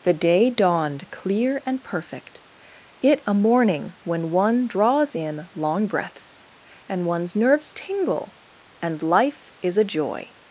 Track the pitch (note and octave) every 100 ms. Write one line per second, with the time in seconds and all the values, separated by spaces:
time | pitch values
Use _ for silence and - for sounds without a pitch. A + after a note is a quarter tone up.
0 | F#3 D#3+ E3+ F3 B3 A#3+ F#3 E3+ D3+ C#3
1 | - - F#3 G3+ B3+ C4+ C4 C4 - F3+
2 | - B2+ - - - - - - - -
3 | C4 D#4 - G3+ G#3+ B3 A3+ D3+ - -
4 | E3+ E3+ E3 F3 G#3 A#3+ A#3+ - A3 C#4+
5 | D4 - D#3 D3+ F3 E3 D#3 E3+ G#3+ D#3+
6 | - - - - - - - - - F#3
7 | F3 E3+ F3 G#3 A#3+ D4+ - - - G4+
8 | D#4 D#3 - - - - - - E3+ D#3
9 | D#3+ F3 C4+ - - - F3+ F#3 G3+ E3+
10 | C3+ E2+ - - -